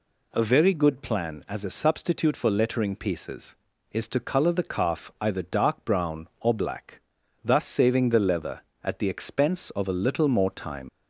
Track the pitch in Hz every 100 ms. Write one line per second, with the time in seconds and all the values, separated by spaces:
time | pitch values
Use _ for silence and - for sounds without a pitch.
0 | _ _ _ 117 110 131 180 165 147 135
1 | - 90 82 76 - 101 95 - 156 -
2 | - 165 156 143 113 101 110 - 104 95
3 | 104 82 - 67 - - _ _ _ 113
4 | - 123 - 135 160 170 170 - 87 82
5 | - _ 110 95 87 104 127 - - 95
6 | 87 80 82 _ 113 113 82 62 - -
7 | _ _ _ _ 110 139 - - 127 127
8 | 127 113 95 85 76 65 _ _ 95 -
9 | 98 - - - 147 185 - 101 95 90
10 | 110 117 151 113 95 - 85 69 65 _